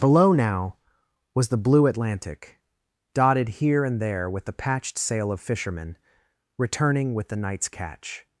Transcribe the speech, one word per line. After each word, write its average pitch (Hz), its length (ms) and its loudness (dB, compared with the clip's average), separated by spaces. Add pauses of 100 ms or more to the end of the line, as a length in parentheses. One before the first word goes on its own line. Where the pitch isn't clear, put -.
Below 165 320 6
now 101 440 0 (580)
was 127 140 2
the 123 80 0
blue 131 280 4
Atlantic, 107 720 -4 (560)
dotted 131 360 4
here 147 360 2
and 123 160 -2
there 98 260 -2
with 95 180 -6
the 120 60 -6
patched - 460 -6
sail 107 340 -2
of 95 80 -4
fishermen, 87 560 -6 (640)
returning 135 560 -2
with 107 140 -4
the - 80 -6
night's 98 340 -4
catch. - 560 -12 (160)